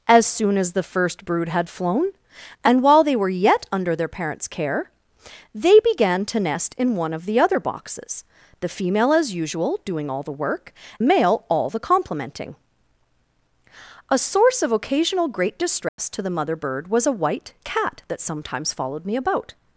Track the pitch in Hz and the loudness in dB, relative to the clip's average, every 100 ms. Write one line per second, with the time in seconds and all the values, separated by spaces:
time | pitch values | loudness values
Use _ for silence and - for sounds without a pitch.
0 | - 233 220 - 208 196 180 185 - 185 | 6 4 4 0 0 0 0 -4 -4 -2
1 | 180 - 185 170 165 170 175 - 180 208 | -2 -2 -4 -4 0 -2 -4 -4 -2 0
2 | 381 - _ - - - 220 254 269 302 | -2 -4 _ -20 -20 -2 2 4 6 6
3 | 302 254 190 185 202 466 - 190 180 165 | 6 2 0 2 4 2 0 -4 -2 -2
4 | 160 - 160 127 - - 147 175 370 _ | -4 -4 -6 -6 -10 -6 -2 -2 -6 _
5 | _ _ - - - 214 302 427 466 392 | _ _ -20 -20 -18 -2 6 8 6 2
6 | 202 180 208 226 175 151 - - 254 202 | 2 2 -2 -2 -2 -2 -6 -2 -2 0
7 | 160 160 180 220 349 370 147 - - - | -2 -4 -2 2 2 2 -2 -8 -12 -16
8 | - - _ _ _ _ 175 - 180 208 | -12 -16 _ _ _ _ -8 -4 -2 2
9 | 247 311 285 175 156 160 190 392 - 160 | 4 2 0 -4 -4 -2 -4 -4 -4 -6
10 | 147 135 143 143 151 - - _ - - | -4 -6 -8 -6 -4 -4 -8 _ -20 -2
11 | 240 370 180 170 _ 160 123 226 - 370 | 2 4 4 0 _ -2 -2 -6 0 0
12 | - 156 143 - - - _ _ _ _ | 0 -8 -8 -10 -14 -14 _ _ _ _
13 | _ _ _ _ _ _ _ - - - | _ _ _ _ _ _ _ -20 -20 -20
14 | _ 269 - 381 480 508 285 220 - 277 | _ 0 0 4 4 4 0 0 0 0
15 | 330 381 330 190 185 - 339 - 165 - | 0 0 -2 -2 -4 -2 -6 -4 -6 -8
16 | - - 185 170 151 160 143 131 170 226 | -10 -6 -4 -4 -4 -4 -4 -6 -2 0
17 | 285 226 156 185 - _ - - 427 - | 0 0 -2 -2 -10 _ -6 -4 -4 -6
18 | _ 170 - 151 - 131 156 - 131 151 | _ -8 -6 -8 -8 -8 -8 -6 -6 -6
19 | 180 240 262 349 - - _ | -6 -4 -2 -4 -6 -20 _